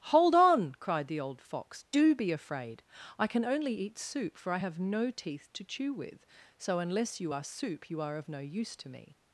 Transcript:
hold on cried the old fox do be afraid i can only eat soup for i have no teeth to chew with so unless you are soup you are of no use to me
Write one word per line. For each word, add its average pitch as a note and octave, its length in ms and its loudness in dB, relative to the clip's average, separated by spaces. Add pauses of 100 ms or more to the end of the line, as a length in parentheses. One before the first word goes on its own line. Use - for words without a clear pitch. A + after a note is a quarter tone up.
hold D#4+ 280 6
on D#4+ 460 6
cried D#3 280 -2
the D3+ 120 -6
old C3+ 220 -8
fox - 500 -10
do D4+ 240 8
be G#3+ 160 0
afraid B2+ 520 -6 (360)
i G#3+ 80 2
can A#3 180 0
only C4+ 300 -2
eat G3+ 260 -6
soup - 380 -6
for F3+ 160 -6
i F3+ 60 -2
have F3 220 -6
no G#3 320 -2
teeth - 440 -10
to G3 100 -12
chew C#4 280 -6
with - 340 -12 (320)
so F3+ 200 -2
unless F#3 400 -2
you D#3+ 140 -4
are C#3+ 120 -4
soup - 460 -8
you D#3+ 120 -6
are D3+ 160 -4
of D#3 120 -10
no D3 120 -8
use E3+ 360 -6
to - 120 -16
me B2 260 -18 (180)